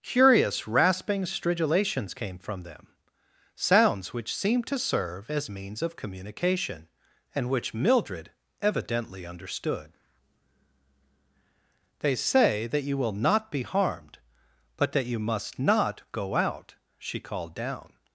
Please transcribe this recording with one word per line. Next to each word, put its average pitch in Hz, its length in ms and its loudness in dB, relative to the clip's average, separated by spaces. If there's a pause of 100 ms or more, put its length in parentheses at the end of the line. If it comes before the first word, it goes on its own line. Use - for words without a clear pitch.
Curious 240 640 6
rasping 180 560 2
stridulations 170 880 0
came 95 260 -6
from 95 220 -6
them, 85 340 -16 (600)
sounds 180 580 4
which 117 220 -6
seemed 226 320 0
to 277 120 -4
serve 95 500 -2
as 147 220 -4
means 98 340 -6
of 165 140 -4
communication, 98 920 -4 (460)
and 123 140 0
which 127 260 0
Mildred 123 560 0 (300)
evidently 117 640 -2
understood. 85 680 -6 (2000)
"They 139 160 2
say 120 520 2
that 143 160 -2
you 139 140 -2
will 123 140 0
not 156 400 2
be 135 120 -4
harmed, 143 560 -2 (560)
but 143 160 0
that 131 160 0
you 117 120 0
must 107 380 -2
not 151 540 2
go 101 240 -2
out," 147 400 -2 (220)
she - 220 -8
called 85 340 -6
down. 117 420 -8 (180)